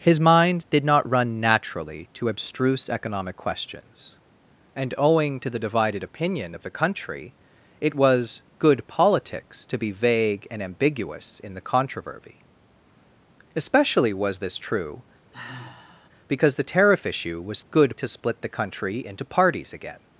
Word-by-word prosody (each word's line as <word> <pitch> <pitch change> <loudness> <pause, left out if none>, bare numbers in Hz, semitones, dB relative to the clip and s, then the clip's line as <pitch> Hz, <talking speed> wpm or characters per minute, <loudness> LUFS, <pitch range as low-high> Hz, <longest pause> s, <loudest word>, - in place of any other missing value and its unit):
His 170 -2 +5
mind 165 +1 +6
did 150 -1 +4
not 145 -2 +4
run 120 -2 +1
naturally 85 -8 0
to 120 - -4
abstruse 130 +4 -2
economic 100 -5 -5
questions; - - -9 0.6
and 135 -2 -5
owing 150 -2 +3
to 135 - -4
the 115 -2 -5
divided 110 -2 0
opinion 165 - -5
of - - -16
the - - -10
country - - -4 0.4
it 155 0 0
was 130 -4 +2 0.2
"good 145 -6 +4
politics" - - 0
to - - -4
be 110 -2 -4
vague 110 -1 +1
and 110 -4 -8
ambiguous 95 - -3
in 105 -2 -14
the 95 - -12
controversy. 130 +6 -4 1.2
Especially 270 - +3
was 100 -1 -1
this 95 -1 -5
true, - - -6 1.2
because 140 0 +2
the 140 -1 -4
tariff 200 +1 +5
issue 85 0 -5
was 105 +4 -6
good 145 -6 +4
to - - -6
split - - -3
the - - -8
country 105 +7 -5
into 100 -4 -11
parties - - +1
again. - - -13
120 Hz, 145 wpm, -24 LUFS, 100-145 Hz, 1.2 s, mind